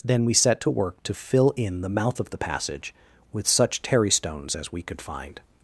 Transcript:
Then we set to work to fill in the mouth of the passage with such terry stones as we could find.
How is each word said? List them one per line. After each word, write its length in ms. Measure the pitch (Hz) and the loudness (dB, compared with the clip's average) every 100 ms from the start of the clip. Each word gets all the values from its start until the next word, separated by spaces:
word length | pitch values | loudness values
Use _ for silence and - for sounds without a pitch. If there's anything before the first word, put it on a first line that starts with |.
Then 220 | 117 123 | 2 2
we 80 | 117 | 4
set 260 | 113 123 110 | 4 4 4
to 100 | 151 | 0
work 320 | 120 92 - | 0 -2 -4
to 100 | - | -8
fill 380 | 101 - 131 135 | -8 2 4 4
in 300 | - 107 90 | 2 -4 -4
the 80 | 92 | -2
mouth 300 | 101 113 - | 0 0 -2
of 120 | 104 | -6
the 60 | - | -4
passage 580 | - 69 - 71 - _ _ _ _ | -4 -4 -6 -8 -12 _ _ _ _
with 160 | 107 - | -4 0
such 340 | - 120 - | 4 2 2
terry 300 | - 123 104 | 0 2 4
stones 440 | - 82 76 69 | 0 -2 -8 -8
as 180 | - - | -8 -6
we 100 | 87 | -10
could 200 | - 78 | -10 -12
find. 400 | - 71 69 - _ _ | -10 -10 -12 -16 _ _